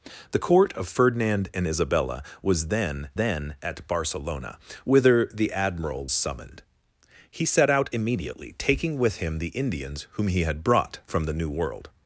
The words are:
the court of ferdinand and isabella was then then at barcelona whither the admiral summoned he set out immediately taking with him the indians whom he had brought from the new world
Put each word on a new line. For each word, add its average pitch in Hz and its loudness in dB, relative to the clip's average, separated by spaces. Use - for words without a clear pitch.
the - 0
court 180 4
of 92 -6
ferdinand 113 2
and 90 0
isabella 73 0
was 82 2
then 78 -2
then 78 -4
at 80 -8
barcelona 76 -4
whither 127 6
the 107 0
admiral 82 -2
summoned - -6
he - -4
set 151 4
out 139 2
immediately 107 -4
taking 147 0
with 120 2
him 80 -4
the 82 -4
indians 73 -6
whom 104 -2
he 90 2
had 78 -2
brought - 2
from 80 -2
the 78 -4
new 80 -2
world 71 -6